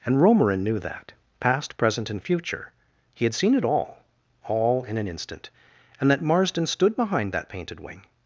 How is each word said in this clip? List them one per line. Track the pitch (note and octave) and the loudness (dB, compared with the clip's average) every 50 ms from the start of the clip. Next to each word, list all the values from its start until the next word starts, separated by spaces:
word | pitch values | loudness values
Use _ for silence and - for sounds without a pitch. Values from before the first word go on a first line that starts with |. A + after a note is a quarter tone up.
| - | 0
And | B2 C3 C3+ | 0 2 4
Romarin | D#3 G#3 A#3+ G#3 C3 G2+ G2 F#2+ F#2+ | 6 6 6 6 4 2 2 0 0
knew | G#2+ A2 G#2 | -2 -2 -2
that, | - - - - - - - _ _ _ _ _ | -4 -8 -10 -10 -16 -20 -20 _ _ _ _ _
past, | - B2+ B2+ C#3+ D3 - - | 0 0 0 0 -4 -10 -4
present, | - A#2+ A2+ G#2+ A#2+ A2 - | 0 0 0 0 0 -6 -6
and | G#2 G2 | -6 -8
future, | - - F3 E3+ E3 - - - - - _ _ _ _ _ _ _ _ _ | -2 -2 -2 -2 -2 -6 -10 -10 -12 -18 _ _ _ _ _ _ _ _ _
he | - A#2 | -2 0
had | A#2 A2+ | 0 0
seen | - F#3 G#3+ C4+ | 2 2 2 2
it | C4 D#3+ | 2 2
all | A#2 C#3+ B2 - - - - _ _ _ _ _ _ _ _ _ | 0 0 -2 -2 -4 -10 -20 _ _ _ _ _ _ _ _ _
all | - A2 A2+ A2+ A#2 B2+ B2+ B2 | -4 -2 0 2 2 2 0 -2
in | - G#2+ | -4 -4
an | A2 G#2+ F#2+ | -4 -4 -4
instant, | E2+ E2 - - E2 D#2+ - - _ _ _ _ _ _ _ _ _ _ | -6 -8 -10 -12 -12 -14 -16 -20 _ _ _ _ _ _ _ _ _ _
and | C3+ C#3 | 2 2
that | C#3 C3+ | 4 4
Marsden | E3+ D3+ D#3+ F3+ F#3+ F3 - E3+ E3 | 2 2 2 4 2 0 0 -2 -2
stood | - - - F3+ G#3+ A3+ | -2 0 2 2 2 2
behind | - A#3+ G3+ G3 C3 G#2 G2 F#2 | 0 -2 0 0 -2 -2 -2 -4
that | E2+ D#2+ _ | -6 -6 _
painted | - F#2+ E2+ - E2+ E2 | -12 -12 -10 -10 -12 -14
wing. | D#2+ D#2+ E2 F#2 G2 _ _ _ _ | -14 -14 -16 -16 -20 _ _ _ _